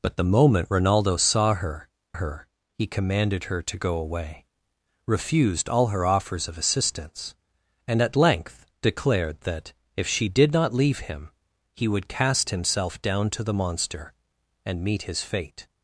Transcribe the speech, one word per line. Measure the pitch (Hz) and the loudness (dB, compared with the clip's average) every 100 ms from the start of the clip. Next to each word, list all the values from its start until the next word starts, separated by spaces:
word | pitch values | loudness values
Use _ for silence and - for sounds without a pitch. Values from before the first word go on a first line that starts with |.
But | - - | -2 0
the | |
moment | 90 107 147 98 - | 2 6 6 6 2
Rinaldo | 95 95 107 98 85 | 2 4 4 4 2
saw | - 110 107 | 2 2 2
her | 98 90 76 - _ _ | 0 -4 -6 -14 _ _
her | - 80 73 - _ _ - | -6 -6 -6 -16 _ _ -6
he | 107 | -4
commanded | - 95 101 104 95 | -2 0 2 2 0
her | - 90 | -2 -6
to | - 95 | -4 -4
go | 92 82 | -2 -2
away, | 80 85 80 76 _ _ _ _ _ _ - | -4 -6 -6 -12 _ _ _ _ _ _ -2
refused | 107 - 160 117 85 - | -2 2 2 2 0 0
all | 120 120 | 0 2
her | 98 90 | 2 2
offers | 95 - 87 - | 2 0 -8 -6
of | 82 | -4
assistance, | - 139 - - 80 - - - _ _ _ _ - | -2 0 -2 -4 -12 -14 -14 -16 _ _ _ _ -2
and | 117 | 0
at | 120 135 | 2 4
length | 165 87 - - _ _ | 4 2 -6 -20 _ _
declared | 110 - 143 101 80 76 | -2 0 0 0 0 -4
that, | - 82 - _ _ - | -6 -6 -10 _ _ -6
if | - | -4
she | - 107 | -2 0
did | 110 147 | 4 4
not | 165 165 | 4 0
leave | 123 143 127 | 2 2 0
him, | - 76 76 _ _ _ _ | -6 -12 -12 _ _ _ _
he | - 113 | -4 0
would | 101 - | 0 -4
cast | - 131 131 - | -2 0 0 -2
himself | 95 85 - 90 - | -4 -2 -2 -4 -4
down | 104 98 104 | -2 0 -2
to | - | -2
the | 110 | -2
monster, | 101 92 85 - 78 78 _ _ _ _ _ | 0 -2 -2 -6 -8 -14 _ _ _ _ _
and | 107 87 | -8 -4
meet | 95 104 | -2 -2
his | - 85 | -4 -8
fate. | - 101 78 - - _ | -4 -4 -6 -16 -20 _